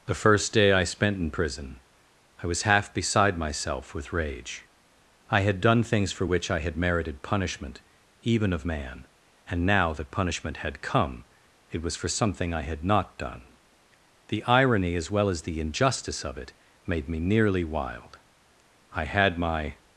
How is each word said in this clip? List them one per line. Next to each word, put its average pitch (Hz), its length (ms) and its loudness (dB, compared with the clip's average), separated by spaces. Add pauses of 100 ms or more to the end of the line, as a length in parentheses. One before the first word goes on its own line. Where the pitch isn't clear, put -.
"The - 80 0
first 104 360 4
day 101 200 6
I 92 120 4
spent 104 340 0
in 85 120 -2
prison 71 500 -6 (600)
I - 80 -6
was 87 160 -2
half 101 280 4
beside 101 460 2
myself 76 560 -6
with 78 200 -8
rage. 73 520 -6 (640)
I 104 120 4
had 98 200 0
done 113 220 4
things 104 280 0
for - 140 -4
which 90 260 0
I 90 100 0
had 78 180 -4
merited 85 440 -2
punishment, - 600 -4 (400)
even 107 320 2
of 80 120 -4
man, 73 440 -6 (400)
and 87 180 0
now 95 280 4
that 78 180 -8
punishment 85 460 -2
had - 240 -6
come, 69 420 -2 (480)
it 85 100 -6
was 82 140 -4
for - 120 -6
something 87 460 0
I 80 80 -4
had 78 220 -8
not 98 340 0
done. - 240 -10 (880)
The 104 160 -6
irony, 120 500 4
as 85 160 -4
well 104 200 2
as 82 120 -2
the 80 180 -6
injustice 98 640 -2
of 65 140 -8
it, 62 160 -14 (320)
made 80 220 -2
me 80 100 -4
nearly 95 460 2
wild. 67 560 -6 (720)
I 82 140 -4
had 95 340 2
my 80 380 -2 (200)